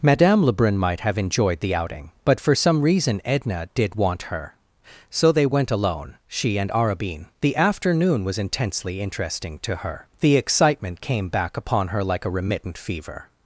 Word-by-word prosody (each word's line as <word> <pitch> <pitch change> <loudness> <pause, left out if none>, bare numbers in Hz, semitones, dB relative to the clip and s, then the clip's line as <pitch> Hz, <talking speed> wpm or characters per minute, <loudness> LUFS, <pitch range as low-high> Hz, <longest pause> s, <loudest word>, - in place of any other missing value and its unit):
Madame 175 +8 +6
Lebrun 115 -6 +3
might 90 -2 -1
have 105 0 -1
enjoyed 95 -2 +1
the 95 -3 -1
outing, 80 -2 -6 0.2
but 135 - +4
for 145 - +3
some 165 0 +4
reason 150 - +2
Edna 115 -10 -2
did 110 -7 0
want 95 -4 -1
her. - - -9 0.6
So 160 - +5
they 155 -3 +3
went 140 -1 +1
alone, 100 - -2
she 105 - -1
and 100 -1 -2
Arobin. 100 -7 -2
The 145 -2 +1
afternoon 180 - +2
was 95 +3 -3
intensely 95 -3 -3
interesting 95 -5 -6
to - - -4
her. - - -9
The 145 -2 +6
excitement 125 - +2
came 105 -9 -3
back - - -2
upon 95 -3 -1
her 100 -2 -2
like 90 -2 -3
a - - -2
remittent 95 -2 -4
fever. 80 -4 -9
105 Hz, 175 wpm, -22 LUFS, 90-140 Hz, 0.6 s, Madame